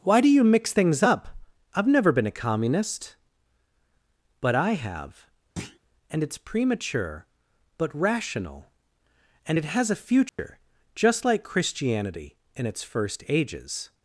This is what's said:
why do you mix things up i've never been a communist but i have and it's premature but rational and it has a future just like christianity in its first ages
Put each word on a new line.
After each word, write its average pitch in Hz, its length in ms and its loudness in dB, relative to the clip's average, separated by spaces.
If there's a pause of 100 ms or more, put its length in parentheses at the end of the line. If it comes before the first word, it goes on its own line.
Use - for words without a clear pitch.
why 208 160 6
do 254 80 6
you 285 160 8
mix 226 300 4
things 175 320 4
up 214 240 2 (480)
i've 202 120 0
never 262 260 4
been 120 140 0
a - 140 -8
communist 117 760 -2 (1300)
but 123 120 2
i 170 180 0
have 90 520 -8 (880)
and 156 120 -2
it's 147 140 -8
premature 127 920 -4 (520)
but 160 160 -4
rational 143 760 -4 (760)
and 160 120 0
it 156 100 -2
has 214 220 -2
a 208 140 -2
future - 560 0 (380)
just 226 280 2
like 226 200 0
christianity 104 960 -4 (180)
in 123 100 -4
its 107 160 -8
first - 460 -6
ages 123 600 -4 (160)